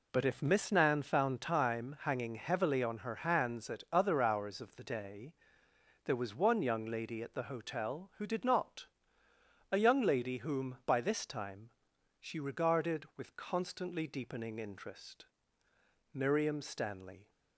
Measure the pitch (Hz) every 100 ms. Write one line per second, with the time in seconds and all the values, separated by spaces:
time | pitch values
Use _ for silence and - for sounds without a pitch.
0 | _ 127 131 - 139 202 - 190 156 151
1 | 135 147 135 127 - 165 127 117 120 147
2 | - 127 117 113 - 180 175 131 120 110
3 | 120 110 160 170 123 117 - 113 - 175
4 | 202 151 117 107 104 98 113 - 117 113
5 | 101 101 135 _ _ _ _ _ _ _
6 | - 127 120 113 202 233 131 113 110 113
7 | 110 113 117 - 113 131 - 127 110 151
8 | 190 - 202 220 247 233 - - - _
9 | _ _ _ _ _ _ _ 196 220 269
10 | 208 135 123 123 139 135 131 123 - 123
11 | 131 - - 123 98 98 117 _ _ _
12 | _ _ - 160 139 - 165 165 160 160
13 | - - - - - 180 180 - 180 175
14 | 160 139 120 127 113 110 107 95 104 98
15 | - - - _ _ _ _ _ _ _
16 | _ 135 135 147 151 147 139 - 110 95
17 | 92 98 98 _ _